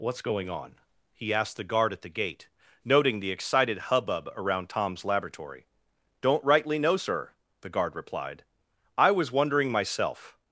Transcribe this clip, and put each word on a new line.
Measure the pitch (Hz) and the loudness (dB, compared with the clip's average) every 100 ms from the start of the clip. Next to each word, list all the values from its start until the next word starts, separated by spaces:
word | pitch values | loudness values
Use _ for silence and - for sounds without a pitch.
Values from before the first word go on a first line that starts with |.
"What's | 110 123 | -4 -4
going | 123 104 92 | -4 -4 -2
on?" | 82 - - _ _ _ | -6 -8 -18 _ _ _
he | _ 107 | _ -2
asked | 107 104 - | 0 -2 -6
the | |
guard | 92 110 110 | -2 2 2
at | 95 | -2
the | 90 | -10
gate, | 82 98 76 - _ _ _ | -6 -6 -6 -20 _ _ _
noting | 117 139 139 107 | 2 4 4 0
the | 95 | -4
excited | 92 - 135 123 95 | -6 0 2 2 -2
hubbub | - 127 104 87 76 | 0 0 2 -4 -4
around | 110 98 92 90 | -6 -2 -2 -2
Tom's | 110 101 90 | -2 -2 -2
laboratory. | 98 101 87 - 73 65 _ _ _ _ _ _ | -2 -2 -2 -12 -14 -14 _ _ _ _ _ _
"Don't | 127 151 | 2 2
rightly | 139 151 151 151 | 6 4 4 0
know, | 151 185 | 2 2
sir," | - 85 62 _ _ _ | 0 -4 -6 _ _ _
the | 95 | -6
guard | 95 85 78 | -2 -2 -4
replied. | - 82 69 73 _ _ _ _ _ - | -8 -8 -8 -12 _ _ _ _ _ 2
"I | 160 | 4
was | 196 139 | 4 0
wondering | 131 147 143 135 | 0 2 0 2
myself. | 113 98 - 87 64 - _ _ | 0 -2 -2 -2 -4 -18 _ _